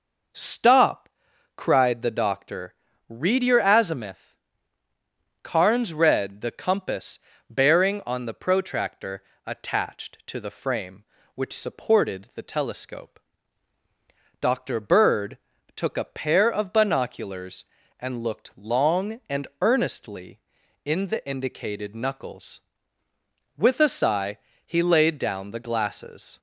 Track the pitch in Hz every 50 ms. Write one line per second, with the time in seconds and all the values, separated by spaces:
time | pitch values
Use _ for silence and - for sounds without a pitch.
0 | _ _ _ _ _ _ _ - - - - - - 233 254 269 220 139 - _
1 | _ _ _ _ _ _ _ _ _ _ _ - - - 147 131 127 123 120 117
2 | 117 120 110 120 113 101 98 - _ - 107 95 90 90 _ _ _ _ _ _
3 | _ _ 117 117 139 190 240 262 247 247 247 240 190 196 208 226 220 170 160 127
4 | 107 98 92 - - - _ _ _ _ _ _ _ _ _ _ _ _ _ _
5 | _ _ _ _ _ _ _ _ _ - - 160 175 202 233 247 240 185 160 151
6 | 165 156 131 107 101 101 98 101 117 117 _ - - 180 190 202 _ - 107 95
7 | - - - - _ _ _ _ _ _ 117 135 135 143 160 175 185 196 202 208
8 | - - 123 127 123 117 110 _ - 185 185 190 185 - - 120 101 92 _ _
9 | - 98 95 95 _ _ _ _ _ 113 117 _ - - - 113 92 - - -
10 | - - - _ _ - - 123 101 104 - - - 135 127 110 95 92 95 101
11 | _ _ _ _ _ _ _ - 135 - - - - 120 - - - - 220 214
12 | 160 110 98 92 101 _ _ - - - - 156 143 120 101 - - - - 92
13 | - _ _ _ _ _ _ _ _ _ _ _ _ _ _ _ _ _ _ _
14 | _ _ _ _ _ _ _ _ - 127 127 - _ - 123 113 104 _ 170 214
15 | 220 170 120 104 101 104 123 _ _ _ _ _ _ _ _ - - 143 _ 131
16 | 110 _ _ - - 156 156 185 208 233 - 208 214 185 - 220 214 208 170 135
17 | 127 117 - - 110 98 95 92 92 92 - - - _ _ _ _ _ _ _
18 | 127 131 127 117 117 117 110 _ _ - _ - 101 107 117 127 143 156 170 185
19 | 196 208 220 247 _ - 139 143 139 - _ _ 185 220 247 262 185 131 - -
20 | - - 104 95 90 95 104 _ _ _ _ _ _ _ _ _ _ 143 156 185
21 | 196 175 214 - _ 139 135 135 123 127 - - - 107 104 98 104 101 104 113
22 | 120 135 135 _ - 90 95 98 - - - - _ _ _ _ _ _ _ _
23 | _ _ _ _ _ _ _ _ _ _ _ - 170 247 254 - 302 285 - -
24 | 147 117 107 101 98 101 104 _ _ _ _ _ _ _ - 170 170 175 175 156
25 | 156 160 156 127 123 110 98 98 98 101 98 120 117 117 117 113 107 101 - -
26 | - - - - - - - _